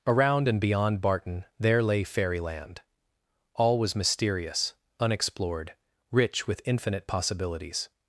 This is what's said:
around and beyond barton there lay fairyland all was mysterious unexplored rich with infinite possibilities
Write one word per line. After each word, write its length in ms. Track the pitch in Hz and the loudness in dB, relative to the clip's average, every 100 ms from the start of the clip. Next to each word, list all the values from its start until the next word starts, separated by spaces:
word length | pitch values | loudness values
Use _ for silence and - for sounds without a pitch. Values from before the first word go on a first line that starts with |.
| - | 4
around 420 | 120 139 143 135 | 4 4 4 2
and 140 | 107 | 2
beyond 400 | 101 101 104 104 | 2 2 2 2
barton 420 | 98 95 - 90 - _ | 0 0 -2 -8 -10 _
there 240 | 113 117 | 2 4
lay 200 | 110 104 | 2 0
fairyland 760 | 92 - 92 87 85 80 76 90 _ _ _ _ _ _ _ - | 0 -2 0 -2 -6 -8 -12 -18 _ _ _ _ _ _ _ 2
all 220 | 117 120 | 2 4
was 180 | 107 107 | 0 0
mysterious 760 | - - 107 95 82 - - _ _ _ | -2 0 0 0 -4 -4 -6 _ _ _
unexplored 760 | 113 107 - - 90 85 82 - _ _ _ | -2 0 -4 -4 -4 -4 -8 -16 _ _ _
rich 380 | 117 117 - - | 2 2 -2 -4
with 140 | 104 | -4
infinite 420 | - 123 - 98 - | -2 -2 -2 -4 -4
possibilities 840 | 92 - 92 92 82 78 - - _ | -4 -4 -4 -4 -6 -8 -8 -10 _